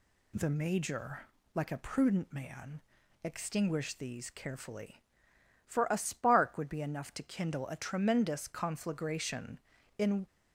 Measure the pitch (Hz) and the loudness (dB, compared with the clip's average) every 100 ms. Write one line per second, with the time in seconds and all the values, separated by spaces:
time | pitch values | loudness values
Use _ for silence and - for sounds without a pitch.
0 | _ _ _ - 160 147 160 185 143 131 | _ _ _ -2 0 0 2 0 0 -6
1 | 120 143 - _ _ 170 151 - - - | -6 -12 -14 _ _ -4 -4 -6 -2 4
2 | 262 196 - 139 131 127 - 151 _ _ | 6 4 0 -8 -10 -14 -12 -14 _ _
3 | _ _ 165 - - 208 202 156 139 - | _ _ -10 -8 -4 2 2 2 -2 -6
4 | 131 120 - - 143 131 - 107 107 - | -8 -8 -12 -10 -10 -8 -10 -10 -12 -16
5 | _ _ _ _ _ _ _ - - 208 | _ _ _ _ _ _ _ 0 2 2
6 | - - 240 233 143 - 143 151 143 147 | 0 2 8 8 6 0 -4 -4 -4 -4
7 | 143 - - - 170 151 127 160 - 185 | -8 -12 -12 -4 -2 -2 -4 -6 -4 2
8 | 202 233 196 147 - - 170 160 170 147 | 4 6 4 0 -6 -4 -2 -2 -4 -4
9 | 160 160 - 127 104 - _ _ _ - | -4 -2 -4 -6 -8 -14 _ _ _ 0
10 | 208 202 190 _ _ | 2 2 -2 _ _